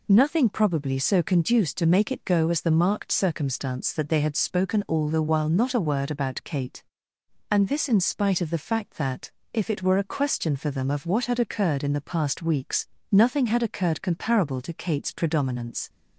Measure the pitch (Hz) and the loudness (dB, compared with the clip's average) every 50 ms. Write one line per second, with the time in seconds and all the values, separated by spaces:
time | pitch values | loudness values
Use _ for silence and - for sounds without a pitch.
0 | _ - 196 214 269 294 - 330 277 208 - - 214 196 170 151 143 135 135 135 | _ 6 6 6 6 4 2 2 2 2 2 2 0 2 2 0 -2 -2 -2 -2
1 | - - 202 180 165 - 185 175 165 - 240 240 185 - - - 175 160 180 196 | 0 2 2 0 2 4 2 2 2 2 2 2 2 0 -2 0 2 4 4 4
2 | 208 - 254 - _ - 180 165 160 165 170 - - 165 156 160 170 190 208 - | 2 0 -4 -8 _ 0 2 2 2 2 0 0 0 2 2 4 4 2 0 -2
3 | - - - - 202 175 - - 143 135 - - - 131 127 127 - - - - | -4 -6 -2 0 0 -2 0 -2 -4 -4 -4 -4 -4 -4 -4 -4 -6 -6 -4 -4
4 | 147 147 160 151 147 156 147 - - - - 185 190 - - 208 208 - 165 156 | -2 0 0 0 0 0 -2 -4 -6 -2 0 -2 0 0 0 -2 -2 0 -2 0
5 | 151 151 156 160 156 151 160 156 151 156 160 190 247 254 - 240 170 151 143 139 | 0 0 0 0 0 2 0 0 2 2 2 2 2 2 0 0 0 0 0 0
6 | 139 139 151 - - 135 123 - _ - - 139 127 123 - - _ _ _ _ | -2 -4 -2 -2 -2 -4 -4 -8 _ -6 -4 -4 -4 -4 -8 -16 _ _ _ _
7 | _ _ _ _ _ _ - - - _ 208 202 196 196 269 302 - - 240 196 | _ _ _ _ _ _ -20 -20 -6 _ 0 0 2 2 0 -4 0 0 0 0
8 | - - - - 208 196 190 - 175 156 165 160 - - 226 226 214 _ _ - | 0 -2 -2 -2 0 0 0 0 0 -2 -2 -4 -2 -2 -2 -2 -2 _ _ -4
9 | 143 131 127 - - - _ _ _ _ - 226 202 - - - 180 185 185 196 | -4 -4 -4 -6 -10 -18 _ _ _ _ -4 -4 -2 -2 -4 -2 0 2 2 2
10 | 196 _ - - 285 285 - - - 165 143 139 - 151 135 135 131 135 143 143 | 0 _ -2 -2 -2 -2 -2 -2 -2 -2 -2 0 -2 -2 -2 0 -2 0 -2 -2
11 | - 165 185 240 - - 240 240 240 _ - - 202 170 143 139 147 143 143 143 | -2 -2 -2 -2 0 0 0 0 -2 _ 0 0 0 0 0 0 0 0 -2 -2
12 | - - - 165 151 139 - - 165 165 156 139 127 _ - - - _ - - | -4 -4 -2 -2 0 0 -2 -2 0 0 0 0 -2 _ -6 -8 -8 _ -18 -20
13 | _ _ - 190 220 247 - 294 254 214 226 240 240 214 - - 185 170 156 - | _ _ 4 4 4 4 2 0 0 0 0 0 0 -2 -2 -2 0 0 0 0
14 | - 185 170 - - - 233 220 165 143 135 127 - - 165 - - 175 156 143 | -2 -4 -4 -2 0 0 2 2 2 0 -2 -4 -4 -6 -10 -6 -2 -2 -2 -2
15 | - - - - 170 156 165 151 135 131 123 120 117 120 - - - - _ _ | -2 -8 -4 -2 -2 0 0 0 0 0 -2 -4 -6 -6 -8 -10 -12 -12 _ _
16 | _ _ _ | _ _ _